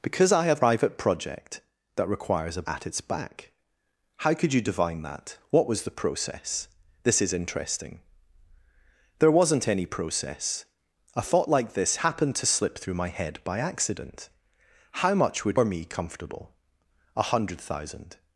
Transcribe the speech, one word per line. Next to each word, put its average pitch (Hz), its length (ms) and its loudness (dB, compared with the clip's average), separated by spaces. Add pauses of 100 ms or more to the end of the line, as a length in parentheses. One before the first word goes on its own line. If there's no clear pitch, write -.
Because 185 300 4
I 170 140 6
have 156 160 4
private 117 400 4
project - 600 -2 (340)
that 92 140 0
requires 85 480 -2
a 90 80 -6
At - 220 -6
its - 140 -6
back. - 500 -8 (680)
How 156 160 2
could 160 200 0
you 127 80 4
divine 87 400 0
that? 73 360 -12 (120)
What 156 180 4
was 110 160 -2
the - 160 -8
process? - 720 -6 (340)
This - 180 2
is 92 120 0
interesting." 85 680 -6 (1200)
"There 156 160 8
wasn't 160 320 4
any 98 180 0
process. - 800 -6 (500)
A 117 80 -2
thought - 280 2
like 131 240 2
this - 340 0
happened 151 300 0
to - 80 -6
slip - 320 0
through - 160 -6
my 87 160 -2
head 80 340 -6
by 90 160 -4
accident: - 680 -6 (760)
How 190 100 4
much 175 300 2
would 104 160 2
or 123 100 6
me 87 180 -2
comfortable? - 680 -8 (640)
A 110 60 0
hundred 98 360 -2
thousand. - 560 -10 (200)